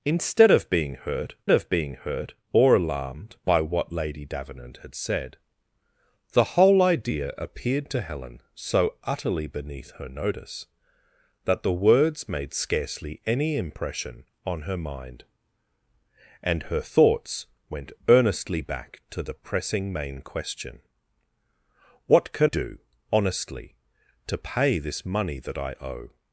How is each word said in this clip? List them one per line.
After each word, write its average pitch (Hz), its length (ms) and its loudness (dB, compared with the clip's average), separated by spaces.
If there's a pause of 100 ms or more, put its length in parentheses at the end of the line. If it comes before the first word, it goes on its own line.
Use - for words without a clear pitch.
Instead 170 460 4
of 147 200 4
being 73 260 0
hurt 71 400 -6 (140)
of 151 200 4
being 76 260 0
hurt 71 400 -6 (180)
or 120 240 8
alarmed 73 720 -4
by 85 160 6
what 82 300 -2
Lady 76 340 -6
Davenant 67 520 -10
had - 160 -16
said, 73 440 -6 (960)
the 117 220 4
whole 190 260 6
idea 117 560 0
appeared 135 520 -4
to 120 120 -2
Helen 64 400 -10 (120)
so - 500 0
utterly 95 440 -4
beneath 71 440 -10
her 69 180 -12
notice, - 560 -6 (800)
that - 180 0
the 95 100 2
words 123 540 4
made 71 260 -6
scarcely - 720 -6
any 143 300 -2
impression 73 720 -6 (200)
on 85 180 -4
her 92 140 -4
mind, 65 460 -10 (1200)
and 85 200 0
her 78 180 -2
thoughts - 680 2 (220)
went 71 220 -10 (160)
earnestly 107 540 4
back - 480 -10
to 82 140 -6
the 73 100 -8
pressing 98 580 -4
main 69 300 -6
question - 600 -10 (1300)
"What - 260 4
can 151 180 2
do, 64 340 -2 (320)
honestly 95 640 -2 (540)
to 87 80 -2
pay 127 420 -2
this 73 260 -8
money 92 360 -4
that 71 180 -8
I 67 140 -6 (120)
owe?" 60 260 -10 (220)